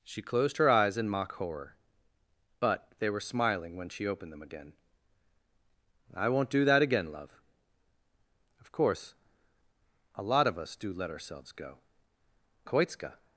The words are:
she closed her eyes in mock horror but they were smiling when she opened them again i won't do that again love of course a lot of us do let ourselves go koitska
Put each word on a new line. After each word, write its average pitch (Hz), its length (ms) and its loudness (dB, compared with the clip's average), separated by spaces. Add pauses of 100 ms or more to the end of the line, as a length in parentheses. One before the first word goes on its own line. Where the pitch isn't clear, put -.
she - 180 -10
closed 131 360 0
her 156 120 6
eyes 104 280 6
in 110 120 0
mock 98 240 -2
horror 78 420 -8 (840)
but - 400 0
they 110 100 0
were 104 100 -2
smiling 101 560 -2
when 90 140 -8
she 104 180 -4
opened 92 260 -6
them 76 80 -14
again 76 320 -14 (1400)
i 95 160 -2
won't 131 200 0
do 139 160 4
that 139 160 6
again 113 300 2
love 73 280 -14 (1200)
of - 120 -20
course - 420 0 (1000)
a 104 80 -8
lot 131 240 4
of 87 100 -2
us 82 180 -10
do 104 160 -6
let 90 200 -6
ourselves 73 400 -14
go 69 280 -14 (840)
koitska - 540 -2 (180)